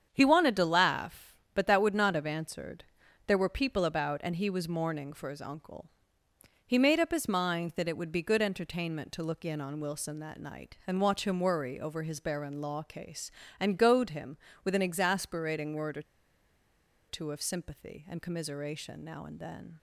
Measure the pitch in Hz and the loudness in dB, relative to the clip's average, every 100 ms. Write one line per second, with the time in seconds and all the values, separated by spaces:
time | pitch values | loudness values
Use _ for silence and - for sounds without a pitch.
0 | _ - 269 330 311 196 165 170 180 139 | _ 4 8 8 6 4 4 6 4 2
1 | - - - _ _ - 190 196 208 202 | -6 -12 -20 _ _ 0 4 6 6 4
2 | 202 175 151 156 156 - 69 - - _ | 2 2 -2 -4 -6 -10 -10 -14 -20 _
3 | _ _ - 202 190 - - 202 170 156 | _ _ 2 4 4 0 -2 2 0 0
4 | 147 147 175 170 202 185 165 165 165 151 | -2 -4 -4 -2 -2 -2 -4 -2 -2 -4
5 | 139 143 139 143 139 151 - - - _ | -8 -10 -10 -8 -10 -12 -12 -16 -18 _
6 | _ _ _ _ - _ _ 247 269 320 | _ _ _ _ -20 _ _ 4 6 6
7 | 330 330 - 185 180 170 170 - 170 156 | 2 0 0 0 2 0 -2 -2 -2 -2
8 | 170 170 160 220 208 185 170 175 170 156 | -2 -4 2 2 2 -2 -6 -4 -4 -4
9 | - - 160 160 170 151 139 151 147 147 | -8 -6 -6 -4 -6 -6 -6 -6 -6 -6
10 | - 151 156 - 143 - - - - 185 | -8 -8 -10 -12 -12 -12 -16 -12 -2 2
11 | 202 196 208 180 185 170 131 135 156 160 | 4 2 0 2 2 2 -2 -6 -6 -6
12 | 160 156 165 147 147 143 147 147 156 - | -6 -4 -4 -4 -6 -6 -6 -6 -8 -14
13 | - 156 - - - - 202 180 233 254 | -12 -12 -12 -14 -20 -2 -2 6 6 6
14 | 214 151 123 156 - - 190 196 185 170 | 2 -6 -10 -14 -20 -6 -2 0 0 2
15 | 180 190 - 170 156 156 151 151 151 143 | 2 0 -2 -4 -2 -2 -4 -4 -4 -6
16 | - _ _ _ _ _ _ _ _ _ | -12 _ _ _ _ _ _ _ _ _
17 | _ - 156 147 - 180 - 143 - - | _ -8 -6 -4 -4 -4 -6 -14 -14 -16
18 | 147 170 175 170 151 143 147 151 - 156 | -10 -8 -6 -6 -4 -6 -6 -6 -10 -12
19 | 156 151 147 156 160 - 175 165 | -12 -12 -12 -10 -12 -12 -16 -18